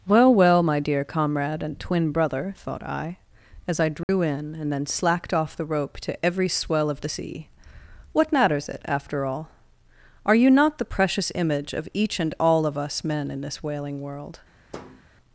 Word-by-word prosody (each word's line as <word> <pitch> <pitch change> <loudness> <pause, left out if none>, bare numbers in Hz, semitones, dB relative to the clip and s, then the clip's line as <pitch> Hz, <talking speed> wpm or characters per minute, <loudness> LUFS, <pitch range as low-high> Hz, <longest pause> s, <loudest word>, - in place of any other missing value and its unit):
Well, 240 +6 +8
well, 175 -4 +7
my 150 -3 +2
dear 145 -1 0
comrade 150 0 -2
and 150 -2 -7
twin 170 -3 0
brother, 155 +3 -1
thought - - -7
I, 165 +4 -7 0.5
as 175 -2 -2
I 160 -1 +3
drew 170 +4 -1
in 150 0 -4
and 150 -1 -3
then 140 +1 -4
slacked 170 +3 0
off 160 -2 0
the 165 - -5
rope 150 -2 -4
to - - -5
every 185 +1 +1
swell 155 -2 0
of 145 -1 -5
the 150 - -5
sea, 155 +1 -8 0.7
what 315 0 +2
matters 150 - +3
it, - - -9
after 140 0 -3
all? 135 +4 -6 0.7
Are 215 - +6
you 255 +3 +7
not 295 +3 +5
the 240 - -2
precious 195 -1 0
image 150 -4 -1
of 155 - -6
each 210 0 -1
and 160 -2 -1
all 160 -1 +4
of 145 -2 -2
us 145 0 -4
men 150 -3 -3
in 135 - -7
this 140 -1 -8
whaling 145 -1 -6
world? 140 +1 -11
155 Hz, 190 wpm, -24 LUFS, 145-180 Hz, 0.7 s, Well